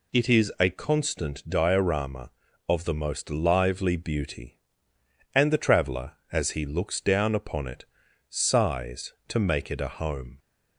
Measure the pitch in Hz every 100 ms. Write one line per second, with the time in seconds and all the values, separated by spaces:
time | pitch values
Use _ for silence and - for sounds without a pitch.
0 | _ 123 120 117 104 - 92 - - 151
1 | - - 78 71 82 85 82 95 92 76
2 | 69 65 60 _ _ _ - 87 85 76
3 | 76 73 - 78 85 92 92 92 95 87
4 | 80 73 71 - 62 _ _ _ _ _
5 | _ _ _ 135 147 151 - 104 71 64
6 | 64 _ _ 82 71 80 71 78 87 -
7 | - 95 110 107 - 78 65 64 - _
8 | _ _ _ - - 123 98 65 60 62
9 | - _ _ - 95 73 - 71 69 -
10 | 80 69 64 67 _ _ _